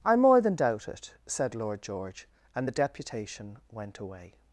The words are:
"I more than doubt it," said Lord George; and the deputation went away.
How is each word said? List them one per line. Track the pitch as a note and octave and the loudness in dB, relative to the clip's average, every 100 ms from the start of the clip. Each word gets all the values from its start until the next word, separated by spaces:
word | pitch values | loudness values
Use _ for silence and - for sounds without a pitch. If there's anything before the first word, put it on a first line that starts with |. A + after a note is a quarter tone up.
"I | G#3+ | 4
more | A#3 C4 B3+ | 6 8 8
than | G#3+ | 6
doubt | F3 B2+ G#2+ - | 2 2 0 -6
it," | A2+ - - - | -14 -18 -20 -10
said | - C3 | -4 -4
Lord | A2+ G#2+ G#2 | -2 -6 -6
George; | - G2+ F#2+ - - _ _ | -8 -8 -8 -12 -20 _ _
and | B2 | -6
the | C3 | -4
deputation | - C#3 - C#3 A#2 G#2 - G#2 G#2 _ | -2 -2 -4 -12 -10 -10 -14 -16 -18 _
went | A2 G#2 - | -12 -12 -12
away. | G2 F#2 F2+ _ _ | -14 -14 -20 _ _